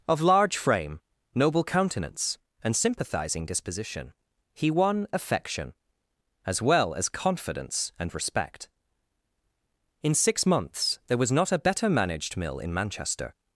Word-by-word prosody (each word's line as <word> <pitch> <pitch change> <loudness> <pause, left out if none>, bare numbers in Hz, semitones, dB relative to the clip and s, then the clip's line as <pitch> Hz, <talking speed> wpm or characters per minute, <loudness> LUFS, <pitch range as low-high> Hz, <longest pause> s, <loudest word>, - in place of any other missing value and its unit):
Of 160 -1 +2
large 185 +3 +6
frame, 75 0 0 0.4
noble 155 +6 +4
countenance, 185 +3 -1 0.3
and 115 +1 0
sympathizing 80 - -1
disposition, - - -5 0.4
he 155 - 0
won 200 +5 +2
affection, - - -3 0.7
as - - -1
well - - +4
as - - 0
confidence 185 -2 -2
and 85 -2 -6
respect. - - -4 1.4
In 155 0 +2
six 225 +6 +4
months 180 -3 +1
there 125 - +1
was 130 0 +2
not 175 +8 +3
a 185 - +3
better 190 +7 +2
managed 90 - 0
mill 80 -7 -5
in 85 +1 -7
Manchester. 95 +2 -4
155 Hz, 130 wpm, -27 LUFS, -, 1.4 s, large